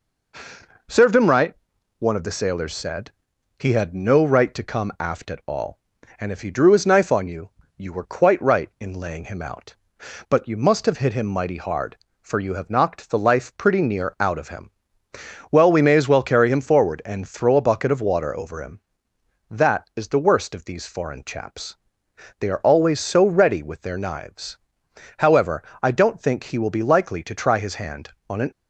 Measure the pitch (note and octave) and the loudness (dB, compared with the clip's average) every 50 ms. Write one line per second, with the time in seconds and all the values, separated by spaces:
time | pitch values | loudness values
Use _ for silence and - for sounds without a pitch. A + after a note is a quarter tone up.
0 | _ _ _ _ _ _ _ - - - - - - _ _ _ _ - - - | _ _ _ _ _ _ _ -20 -20 -20 -20 -20 -20 _ _ _ _ 0 4 4
1 | A#3 A#3+ G3 B3+ A#3 E3+ C3 B2 D3+ F3 _ _ _ _ _ _ _ _ _ _ | 6 6 6 4 6 6 4 4 2 0 _ _ _ _ _ _ _ _ _ _
2 | A2+ A2+ G#2+ G2+ E2+ G#2 - - G#2+ F#2+ F2+ E2+ D#2+ D#2 - - - F2+ E2 E2 | -2 -2 -2 -2 -4 -8 -6 -4 -4 -2 -2 -4 -6 -8 -8 -10 -8 -8 -8 -8
3 | A2+ - _ _ _ _ _ _ _ _ _ _ - C3+ A#2 A#2 G2+ E2+ F2 F#2 | -10 -14 _ _ _ _ _ _ _ _ _ _ -2 0 0 0 0 -2 -6 -4
4 | F#2+ G#2+ C3+ D3+ D#3+ D3 C3+ B2+ B2 A#2 _ - A2+ - - A#2 G#2 G2+ - _ | 0 4 4 4 4 4 4 4 4 2 _ -10 -10 -6 -6 -4 -4 -4 -6 _
5 | E2+ E2+ E2 - - - D#2+ - _ - D2 C2+ G#1+ - - _ _ _ _ _ | -6 -6 -6 -8 -10 -12 -14 -12 _ -8 -6 -6 -8 -8 -12 _ _ _ _ _
6 | _ _ _ _ G#2+ G#2 G2 G2 - G2 F2 B2 D3 F3+ G3+ G3 F#3 F#3+ F#3+ G3 | _ _ _ _ -8 -8 -8 -8 -10 -8 0 4 6 6 6 6 4 4 2 2
7 | F#3 - C3 G#2 F#2+ F2+ E2+ D#2+ E2+ - _ _ _ _ _ - G2 F#2 E2+ F2+ | 4 2 0 0 0 -4 -10 -12 -14 -18 _ _ _ _ _ -14 -14 -10 -10 -10
8 | F2 _ - - F3 F3+ G3 - - C3 A#2+ F#2+ D#2 _ _ _ G#2 G2 F#2 F#2 | -10 _ -2 2 2 2 4 2 2 2 2 2 0 _ _ _ -12 -12 -10 -10
9 | F2+ E2+ D#2+ D#2+ D#2+ - G#2+ F2+ D#2+ C#2 - - _ - _ _ _ _ _ _ | -10 -10 -10 -10 -12 -12 -12 -10 -10 -10 -12 -14 _ -20 _ _ _ _ _ _
10 | - - - - - _ C#3+ B2 - - A2 G#2+ B2+ F#3 A3 - - A3+ E3+ - | -20 -20 -20 -20 -4 _ -2 -2 -2 -4 -6 0 0 0 0 2 0 -4 -2 0
11 | C3+ C3+ G2+ B2 A2 G2+ G2 F#2 F2+ F2+ F2+ E2 - F#2+ F2 C#2+ C2 G1+ - _ | -2 -2 -2 -2 -4 -4 -4 -4 -4 -6 -8 -10 -6 -6 -4 -4 -6 -8 -10 _
12 | _ _ _ _ _ - - G#2 F#2+ F#2+ F2+ F#2+ F2 _ G#2+ B2 D3+ E3 - - | _ _ _ _ _ -6 -6 -4 -4 -4 -6 -8 -8 _ 0 0 0 0 -2 -16
13 | - _ - G#2+ G2+ A#2 B2 B2+ - - _ - - G3 F#3 G3 E3 A#2+ G#2 F#2 | -8 _ -4 0 2 2 2 2 -2 -6 _ -2 0 0 2 2 0 -2 -2 -2
14 | F2+ - - _ G2+ F#2+ F2 D2+ C#2+ - F2+ - - - _ _ _ _ _ _ | -4 -6 -4 _ -2 -2 -2 -4 -8 -14 -16 -16 -18 -20 _ _ _ _ _ _
15 | _ _ - - - - - - - _ - D#3 E3 F3+ E3+ D#3 D3 D3 D3 D#3 | _ _ -20 -20 -20 -20 -20 -20 -8 _ 4 6 6 6 6 4 4 6 4 4
16 | C#3 C3 C#3+ C3+ B2+ - C3 A#2+ A#2+ A#2 C3 C#3+ C3+ - D#3 C#3+ A2+ E2+ D#2 - | 4 4 2 2 4 2 2 4 4 4 0 -2 0 2 2 4 4 2 -2 -8
17 | - G#2+ G2+ G2 F#2+ - - - A#2+ A#2+ C3 C#3+ B2 A#2+ A2 - - B2 C#3+ B2+ | -10 -10 -8 -8 -8 -10 -10 0 2 2 2 4 2 2 0 0 0 -4 -2 -2
18 | A2+ G2+ F2+ E2+ D#2 D2 - - D#2+ D#2+ E2 D#2+ C#2 C2+ D#2 - _ _ _ _ | -2 -2 -2 0 -2 -4 -6 -8 -10 -10 -12 -12 -12 -14 -16 -20 _ _ _ _
19 | _ _ _ _ _ _ _ _ _ _ A2+ A2 D#3 D3 A2 - _ _ _ A2+ | _ _ _ _ _ _ _ _ _ _ -2 0 0 0 0 -2 _ _ _ -12
20 | G#2+ - - C#3 D3+ G3 F#3 A#2 - - - F2+ - - F2+ E2+ - - - F#2 | -8 -2 -2 0 2 2 2 2 0 -6 -14 -14 -12 -12 -12 -12 -14 -12 -10 -10
21 | F2 D#2+ C#2 C2+ C2 - - - - - _ - - - - _ _ _ _ _ | -10 -8 -10 -12 -14 -14 -14 -14 -14 -14 _ -16 -16 -16 -18 _ _ _ _ _
22 | _ _ _ - - - _ _ A2 G2+ F#2 - - B2+ D3 E3 D#3+ E3 D3+ C#3 | _ _ _ -20 -20 -20 _ _ -4 -4 -4 2 4 4 4 6 4 2 0 -2
23 | - - - E3+ F#3+ G#3 E3+ F3+ G3 D#3 G#2+ D#2+ D2 D2+ D#2 - - F2+ F2+ F#2+ | -6 0 4 4 4 4 4 4 2 2 2 -2 -6 -10 -14 -10 -8 -8 -8 -6
24 | G2 F#2+ D#2+ C2+ - - _ - - - - _ _ _ _ _ _ _ _ - | -6 -8 -8 -10 -12 -16 _ -16 -16 -16 -16 _ _ _ _ _ _ _ _ -20
25 | - - _ - - D#3 D#3+ C#3 G2 F2 D#2+ D2 _ - - - - B2+ B2+ C3 | -20 -20 _ 0 4 4 6 4 4 2 -4 -8 _ -16 -8 -2 -2 -2 2 2
26 | F#3+ A3+ A3 - - C#3+ B2+ - - - - A#2 A2 G#2+ G2+ A2 A2 B2 D#3 F3+ | 2 2 0 -2 -2 -2 -2 -2 -6 -6 -4 -4 -2 -2 -2 -2 2 2 2 2
27 | F#3 - F#2+ F2 D#2+ - A2 - - C3 A2+ G#2 G#2 G2+ - - G#2 D#2 D2 C#2+ | 2 -2 -10 -10 -10 -10 -12 -2 0 0 0 0 -2 -6 -8 -10 -10 -10 -10 -12
28 | - - _ _ _ _ G2 G2+ B2 - _ _ _ | -16 -20 _ _ _ _ -6 -6 -6 -6 _ _ _